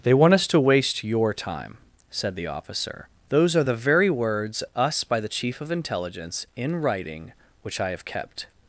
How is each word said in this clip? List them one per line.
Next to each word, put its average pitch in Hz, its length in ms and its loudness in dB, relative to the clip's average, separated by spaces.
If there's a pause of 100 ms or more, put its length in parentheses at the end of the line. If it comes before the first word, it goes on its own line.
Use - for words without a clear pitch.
"They 123 100 6
want 156 200 8
us 190 140 4
to 170 120 4
waste 135 440 4
your 110 300 0
time," 67 440 -10 (320)
said 98 260 -6
the 85 120 -6
officer. - 600 -8 (200)
"Those 160 260 4
are 160 80 4
the 127 120 0
very 147 360 2
words 110 540 -2 (100)
us 139 300 0
by 117 160 0
the 107 80 -6
Chief - 320 -6
of 151 100 -8
Intelligence 90 760 -6 (100)
in 143 200 -4
writing 90 560 -4 (300)
which - 180 -8
I 95 100 -2
have 90 140 -8
kept. - 420 -10 (240)